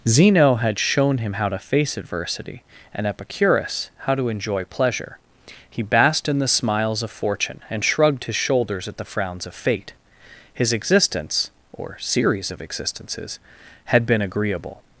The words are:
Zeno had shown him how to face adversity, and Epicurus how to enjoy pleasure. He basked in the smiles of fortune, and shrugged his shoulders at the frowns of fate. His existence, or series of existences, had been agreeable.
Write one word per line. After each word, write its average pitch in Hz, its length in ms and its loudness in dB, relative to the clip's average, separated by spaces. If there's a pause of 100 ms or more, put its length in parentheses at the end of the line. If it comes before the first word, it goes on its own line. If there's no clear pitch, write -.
Zeno 147 480 6
had 110 240 -2
shown 139 400 2
him 104 140 -4
how 104 160 -2
to 95 100 -4
face 147 360 0
adversity, - 680 -8 (320)
and 107 100 -4
Epicurus - 840 0 (180)
how 135 80 2
to 131 140 -2
enjoy 101 400 -2
pleasure. - 500 -2 (500)
He - 140 -6
basked 123 440 4
in 143 120 2
the 135 80 0
smiles 110 560 0
of 110 80 -8
fortune, - 480 -4 (100)
and 110 140 -4
shrugged 151 400 2
his 110 120 -6
shoulders 110 520 0
at 104 100 -10
the 104 80 -8
frowns 90 400 -4
of 90 80 -12
fate. - 400 -2 (580)
His 117 220 0
existence, - 760 0 (200)
or - 280 -12
series 113 500 0
of 82 120 -8
existences, - 800 -8 (460)
had 123 220 2
been 110 160 2
agreeable. 95 580 -4 (180)